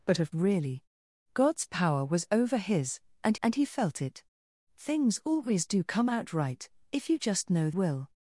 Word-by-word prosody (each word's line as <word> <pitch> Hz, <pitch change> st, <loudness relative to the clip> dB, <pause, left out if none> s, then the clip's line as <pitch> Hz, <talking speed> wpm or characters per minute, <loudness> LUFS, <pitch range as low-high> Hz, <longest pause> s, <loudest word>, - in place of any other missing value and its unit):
But 185 Hz, -3 st, +3 dB
of 165 Hz, -2 st, -1 dB
really. 165 Hz, -7 st, 0 dB, 0.5 s
God's 290 Hz, +5 st, +3 dB
power 155 Hz, -6 st, +1 dB
was 170 Hz, +4 st, 0 dB
over 240 Hz, +4 st, +3 dB
his, 180 Hz, -, -1 dB, 0.2 s
and 215 Hz, 0 st, +3 dB
and 230 Hz, 0 st, +3 dB
he 285 Hz, 0 st, +3 dB
felt 170 Hz, -, -2 dB
it. 135 Hz, -1 st, -6 dB, 0.5 s
Things 290 Hz, -9 st, +1 dB
always 250 Hz, -, +1 dB
do 195 Hz, -2 st, +1 dB
come 235 Hz, +9 st, +1 dB
out 230 Hz, -7 st, -2 dB
right, 135 Hz, -5 st, -3 dB, 0.2 s
if 280 Hz, +3 st, -4 dB
you 325 Hz, -, +4 dB
just 205 Hz, -, 0 dB
know 160 Hz, -3 st, +2 dB
will." 155 Hz, -7 st, -2 dB
190 Hz, 175 wpm, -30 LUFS, 155-240 Hz, 0.5 s, you